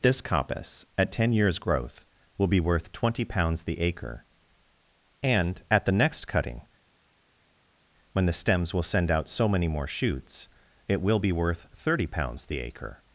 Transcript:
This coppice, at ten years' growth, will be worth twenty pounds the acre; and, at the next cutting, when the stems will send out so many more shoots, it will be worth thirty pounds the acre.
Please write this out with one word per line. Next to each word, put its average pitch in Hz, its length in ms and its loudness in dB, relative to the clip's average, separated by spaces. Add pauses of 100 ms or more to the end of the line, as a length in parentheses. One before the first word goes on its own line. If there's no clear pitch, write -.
This 127 180 4
coppice, - 640 -4 (140)
at 95 160 0
ten 117 220 2
years' 104 260 4
growth, - 460 -2 (320)
will 98 100 2
be 90 140 4
worth 85 320 0
twenty 117 320 -2
pounds 82 380 0
the 85 180 -4
acre; 71 420 -4 (960)
and, 92 480 0
at 107 140 4
the 98 80 2
next 117 340 2
cutting, - 360 -2 (1500)
when 95 140 2
the 87 80 2
stems 90 400 0
will 90 80 0
send 87 280 0
out 78 200 0
so 113 180 0
many 90 200 2
more 76 200 -2
shoots, - 600 -6 (400)
it 95 100 2
will 98 200 2
be 95 120 0
worth 85 420 -2
thirty - 320 -2
pounds 62 380 -6
the 69 160 -6
acre. 58 400 -12 (140)